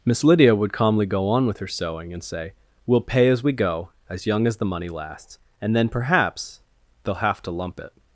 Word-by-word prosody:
Miss 120 +1 0
Lydia 150 -7 +8
would 105 -1 -2
calmly 110 -2 +2
go 95 0 -2
on 125 +4 +2
with 105 -3 -3
her 95 - -8
sewing 85 -2 -7
and 85 -1 -11
say, 80 -2 -9 0.3
"We'll 120 0 +4
pay 125 -1 +3
as 125 -2 +2
we 145 - +2
go 85 -8 -3 0.2
as 90 +1 -10
young 110 +2 +1
as 115 -2 -2
the 115 - -3
money 90 -2 -5
lasts, 75 -2 -13 0.2
and 105 +2 -1
then 115 0 +2
perhaps 120 +2 0 0.4
they'll - - -4
have - - -2
to - - -8
lump 90 +1 -8
it." - - -14
105 Hz, 220 wpm, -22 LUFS, 90-120 Hz, 0.4 s, Lydia